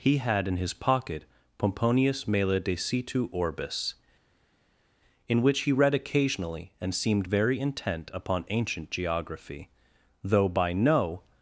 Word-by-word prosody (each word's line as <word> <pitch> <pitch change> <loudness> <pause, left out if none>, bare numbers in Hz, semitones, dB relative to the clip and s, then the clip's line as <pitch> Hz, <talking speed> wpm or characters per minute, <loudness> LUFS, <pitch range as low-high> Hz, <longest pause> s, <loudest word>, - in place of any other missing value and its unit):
He 140 +2 +4
had 110 -7 0
in 90 -1 -1
his 90 -1 -2
pocket 125 - -1 0.3
'Pomponius 125 +7 +2
Mela 100 -2 +2
de 95 -2 -2
situ 125 +5 -2
Orbis,' 85 -5 -3 1.3
in 120 0 +3
which 140 +2 +4
he 140 -1 +2
read 140 +1 +5
occasionally, 130 - -1
and 90 +1 -4
seemed 100 +1 +1
very 105 +7 +1
intent 135 - -4
upon 90 -3 -3
ancient 105 -7 -2
geography. 85 -2 -5 0.5
Though 100 0 +3
by 90 -1 0
no 95 - +2
105 Hz, 130 wpm, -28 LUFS, 90-130 Hz, 1.3 s, read